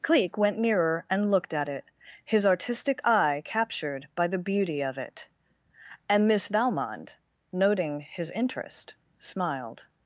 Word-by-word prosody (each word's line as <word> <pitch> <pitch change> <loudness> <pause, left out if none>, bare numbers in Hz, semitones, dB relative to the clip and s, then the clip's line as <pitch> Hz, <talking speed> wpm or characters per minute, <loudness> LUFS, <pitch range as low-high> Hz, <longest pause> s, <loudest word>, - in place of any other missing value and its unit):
Cleek 310 - +3
went 205 0 +2
nearer 175 -8 +1
and 205 +2 +2
looked 190 -4 +1
at 145 -1 -1
it, 140 -1 -6 0.4
his 210 -2 +3
artistic 240 +8 +2
eye 150 -11 +3
captured 155 -11 -3
by 175 - +2
the 190 +2 -2
beauty 185 -5 -1
of 135 -1 -3
it; 130 - -9 0.8
and 205 +1 +5
Miss 215 -2 +5
Valmond, 225 +5 -2 0.4
noting 185 -6 +1
his 165 +3 -4
interest, 245 +6 -4 0.2
smiled. - - -4
190 Hz, 135 wpm, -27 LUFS, 160-215 Hz, 0.8 s, and